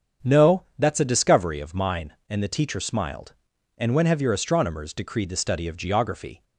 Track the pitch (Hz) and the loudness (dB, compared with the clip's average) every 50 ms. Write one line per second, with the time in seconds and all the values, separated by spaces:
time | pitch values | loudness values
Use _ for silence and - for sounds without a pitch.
0 | _ _ _ _ - 123 139 147 151 160 185 185 _ _ _ - 143 147 147 - | _ _ _ _ 0 4 6 8 8 8 6 2 _ _ _ 0 0 0 2 0
1 | 151 123 123 - - - 165 117 87 85 76 71 73 78 87 95 95 95 90 85 | 0 0 0 0 4 6 4 4 4 0 -4 -6 -8 -6 -4 -2 -2 0 -2 -4
2 | 80 73 - _ _ _ 107 101 101 101 - - 151 - - 98 - - - 110 | -6 -10 -16 _ _ _ -4 -4 -4 -2 -2 -4 -4 -4 -4 -8 -6 -4 -4 -4
3 | 90 73 65 - - - _ _ _ _ _ _ _ _ _ - 117 117 123 151 | -4 -4 -6 -10 -14 -20 _ _ _ _ _ _ _ _ _ -4 -2 0 2 2
4 | 170 165 170 143 139 123 104 95 - - 170 170 147 87 80 78 76 76 - - | 4 2 2 2 2 0 0 0 0 0 0 0 0 -2 -4 -8 -10 -10 -10 -10
5 | - - - 120 101 82 90 - - - 92 78 85 82 80 82 90 90 98 110 | -10 -4 -4 -4 -4 -4 -4 -6 -2 -2 -2 -2 -4 -6 -8 -6 -4 -2 0 0
6 | 123 110 90 - - 67 - _ _ _ _ | 0 -2 -6 -10 -10 -16 -16 _ _ _ _